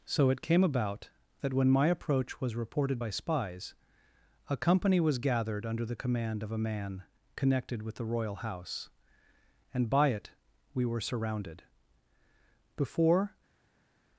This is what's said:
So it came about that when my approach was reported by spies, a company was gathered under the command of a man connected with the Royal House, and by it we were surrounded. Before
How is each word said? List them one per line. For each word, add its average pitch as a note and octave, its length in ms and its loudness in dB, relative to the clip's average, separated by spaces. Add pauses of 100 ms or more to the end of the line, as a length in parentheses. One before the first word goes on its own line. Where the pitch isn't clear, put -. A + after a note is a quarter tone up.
So C3+ 240 2
it C3 120 0
came E3+ 220 4
about A#2 460 -2 (320)
that C3+ 120 -2
when C3 180 4
my C3+ 180 6
approach C#3 520 0
was A#2+ 140 -2
reported C3 440 -2
by A#2 140 -4
spies, G2+ 640 -4 (760)
a C#3+ 80 -2
company F#3 440 2
was D#3 180 2
gathered A2+ 480 -2
under A2+ 180 -4
the A2+ 120 -4
command A2+ 460 -2
of G#2+ 100 -6
a A2 60 -2
man G#2 440 -4 (320)
connected C3 480 0
with G#2+ 140 -8
the A#2 80 -6
Royal A2 320 -2
House, F#2+ 520 -8 (880)
and A#2+ 160 0
by C#3+ 180 4
it G#2+ 220 -4 (420)
we B2 140 0
were A#2 140 -2
surrounded. G#2+ 640 -4 (1120)
Before E3 600 2 (840)